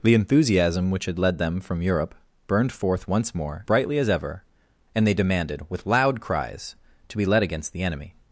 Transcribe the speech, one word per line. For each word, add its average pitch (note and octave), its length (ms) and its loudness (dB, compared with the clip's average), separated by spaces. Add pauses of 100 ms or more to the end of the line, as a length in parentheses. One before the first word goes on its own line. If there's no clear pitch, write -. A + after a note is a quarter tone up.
The A2+ 120 6
enthusiasm F#2 720 2
which F#2+ 160 -2
had F2+ 140 -4
led F#2 180 2
them E2+ 220 -2
from F2+ 220 -6
Europe, E2+ 340 0 (320)
burned A#2 240 0
forth F#2 360 -2
once G#2 280 -2
more D#2 300 -6
brightly C3+ 360 0
as C3+ 100 0
ever, D#2+ 340 -2 (520)
and A2 120 2
they G#2 80 4
demanded, E2+ 560 0
with F2+ 160 -8
loud B2 340 0
cries, C2 540 -6 (340)
to - 100 -8
be G2+ 80 0
led G#2 180 4
against D#2+ 280 -6
the F2 120 -6
enemy. D#2+ 300 -6 (180)